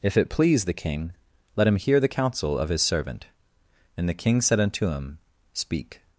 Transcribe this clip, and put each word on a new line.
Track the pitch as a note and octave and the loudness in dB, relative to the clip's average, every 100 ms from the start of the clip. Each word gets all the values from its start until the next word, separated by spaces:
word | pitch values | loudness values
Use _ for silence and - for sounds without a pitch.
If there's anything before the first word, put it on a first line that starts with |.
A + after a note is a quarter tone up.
If | G2+ A3 | 2 2
it | E3+ | 2
please | - E3 C#3+ | 2 4 2
the | F2+ | 0
king, | F2 D#2+ D2+ E2 - _ _ _ | -4 -4 -4 -6 -12 _ _ _
let | - G#2+ | 2 2
him | |
hear | G2 - C#3 | 4 4 2
the | C3+ | 2
counsel | - C3 - D2+ C#2 | 0 -2 -2 -2 -2
of | D#2 | 0
his | E2 | 0
servant; | - E2 C2+ A#1+ - _ _ _ _ _ _ - | 0 -2 -4 -10 -16 _ _ _ _ _ _ -4
and | F2 | -4
the | |
king | E2+ A2+ A#2+ | -2 0 2
said | - A2 | 2 2
unto | G#2 - G2 | 2 0 -2
him, | C#2+ C#2 D2+ _ _ _ | -2 -8 -14 _ _ _
speak. | - - D2 - - _ | -12 -6 -6 -6 -20 _